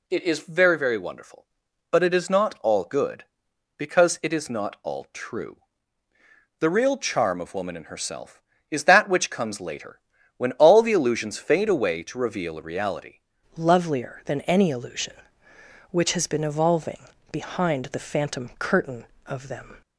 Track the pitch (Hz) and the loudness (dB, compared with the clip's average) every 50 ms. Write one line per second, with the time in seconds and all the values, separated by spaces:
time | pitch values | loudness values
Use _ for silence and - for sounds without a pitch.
0 | _ _ 185 165 - 180 160 156 - - 160 175 185 180 170 151 143 127 117 101 | _ _ -4 -2 0 -2 -2 -2 -6 -6 2 4 4 4 4 2 0 -2 -2 -2
1 | 87 82 69 62 - - - - _ _ _ _ _ _ _ _ _ _ - 170 | -4 -8 -10 -12 -18 -20 -20 -20 _ _ _ _ _ _ _ _ _ _ 2 2
2 | 175 180 175 180 175 - 190 196 214 190 - _ - 110 107 98 90 - - 139 | 2 2 0 0 0 2 0 2 2 0 -4 _ 0 2 2 2 0 -2 -2 -2
3 | 117 73 - - - _ _ _ _ _ _ _ _ _ _ - 147 143 - 180 | -2 -2 -6 -12 -18 _ _ _ _ _ _ _ _ _ _ -12 -12 -2 2 4
4 | 175 170 - - - 156 160 156 147 - 120 107 101 101 - _ - 80 69 69 | 4 4 2 -6 -6 -6 -6 -6 -6 -6 -6 -6 -6 -6 -8 _ -10 -8 -8 -8
5 | - _ _ - - - 123 104 76 52 - _ _ _ _ _ _ _ _ _ | -12 _ _ -16 -14 -10 -10 -10 -10 -10 -14 _ _ _ _ _ _ _ _ _
6 | _ _ _ _ _ _ - _ _ _ _ _ 160 160 175 220 254 269 277 269 | _ _ _ _ _ _ -20 _ _ _ _ _ 0 2 2 2 2 2 0 0
7 | - - - 143 117 98 90 87 85 - - 98 90 90 85 85 76 - 90 - | -4 -4 0 0 0 0 0 -4 -6 -8 -8 -8 -8 -8 -10 -12 -14 -14 -12 -10
8 | - - 80 62 60 - - _ _ _ _ _ _ _ 160 143 - - 180 208 | -10 -10 -10 -12 -14 -18 -20 _ _ _ _ _ _ _ -8 0 6 8 8 8
9 | - 202 180 175 - - - - 123 110 101 - 92 82 76 71 - - - _ | 8 4 -2 -2 -2 -4 -6 -6 -6 -6 -6 -8 -8 -10 -10 -10 -14 -20 -20 _
10 | _ _ _ _ _ _ _ _ 123 123 127 - 151 160 196 220 226 226 214 180 | _ _ _ _ _ _ _ _ -4 -4 4 8 8 10 10 8 6 6 2 2
11 | 131 120 117 104 - 107 - - - - 147 180 214 220 190 139 107 90 82 82 | 2 2 0 0 -4 -8 -10 -10 0 0 2 2 2 0 0 2 2 0 -2 -4
12 | 85 - - 123 127 113 107 104 85 82 80 78 76 82 82 92 104 101 87 71 | -6 -10 -6 -6 -6 -4 -4 -6 -8 -6 -8 -10 -10 -8 -6 -4 -4 -4 -4 -6
13 | - - - _ _ _ _ _ _ _ _ 165 165 165 175 185 175 165 147 127 | -12 -16 -20 _ _ _ _ _ _ _ _ -2 2 4 4 4 2 -2 -4 -4
14 | 120 - - - _ - 147 139 - - 175 190 202 170 135 123 123 123 - - | -6 -8 -16 -16 _ -6 -6 -4 -2 0 2 2 2 2 0 -4 -8 -12 -10 -10
15 | - - - - _ _ _ _ _ _ - - - - - - _ _ - 175 | -10 -10 -12 -20 _ _ _ _ _ _ -20 -20 -20 -20 -20 -20 _ _ -2 -2
16 | 170 - - 180 - - - 151 151 151 147 151 156 165 175 160 151 - - - | -2 0 -2 -4 -4 -4 -4 -4 -4 -4 0 2 2 4 2 2 -2 -8 -14 -14
17 | - - _ _ _ _ - - - - - - 180 170 151 131 127 - - 131 | -20 -20 _ _ _ _ -10 -10 -10 -8 -4 -2 -2 -2 -2 -4 -6 -8 -10 -10
18 | - - - 151 147 139 - 139 123 - - - - - - 185 - - 127 117 | -10 -4 -4 -4 -2 -2 -6 -10 -12 -12 -10 -10 -2 0 0 0 0 -2 -12 -14
19 | 117 _ _ _ _ - 139 127 - - 127 - - - - - _ _ _ | -16 _ _ _ _ -12 -12 -12 -10 -12 -14 -14 -14 -20 -20 -20 _ _ _